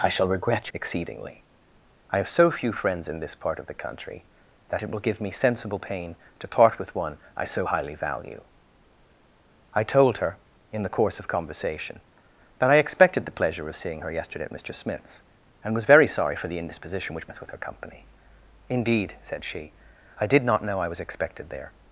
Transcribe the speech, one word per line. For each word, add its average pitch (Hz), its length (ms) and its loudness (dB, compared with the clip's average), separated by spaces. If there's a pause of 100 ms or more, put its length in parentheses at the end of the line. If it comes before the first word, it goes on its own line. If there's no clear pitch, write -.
"I 92 60 2
shall 95 180 2
regret 95 460 0
exceedingly. - 680 -8 (680)
I 101 60 2
have 98 100 0
so 170 240 6
few 120 200 -2
friends 90 380 -2
in 80 100 -6
this 78 160 -8
part 80 240 -4
of 65 60 -14
the 73 80 -12
country, - 520 -12 (440)
that - 140 -2
it 107 80 -6
will 107 80 -4
give 107 200 0
me 101 120 -4
sensible 110 480 0
pain 87 380 -8 (220)
to - 80 -10
part 113 300 6
with - 160 -8
one 80 240 -4 (180)
I - 100 -4
so 95 200 -2
highly 78 320 -2
value." 71 480 -6 (1300)
I 107 120 2
told 135 340 6
her, 87 180 -2 (360)
in 107 100 -4
the 95 120 -4
course 101 260 2
of - 80 -8
conversation, 80 720 -4 (580)
that 131 120 4
I 147 60 8
expected 151 480 6
the - 140 -12
pleasure 80 300 0
of 78 80 -10
seeing 78 240 -8
her 80 100 -6
yesterday 82 340 -6
at - 80 -10
Mister - 200 -10
Smith's, - 500 -8 (400)
and 110 140 -2
was 110 80 -2
very 143 240 10
sorry 78 260 0
for - 140 -6
the 85 100 -6
indisposition 85 560 -8
which - 160 -10
us - 100 -16
with - 120 -14
her - 140 -12
company. - 420 -14 (600)
"Indeed," 117 540 2
said - 220 -8
she, 78 300 -10 (440)
"I 107 80 0
did 131 180 6
not 113 200 2
know 101 160 -2
I 87 80 0
was 85 120 -6
expected 80 500 -8
there. 67 220 -10 (200)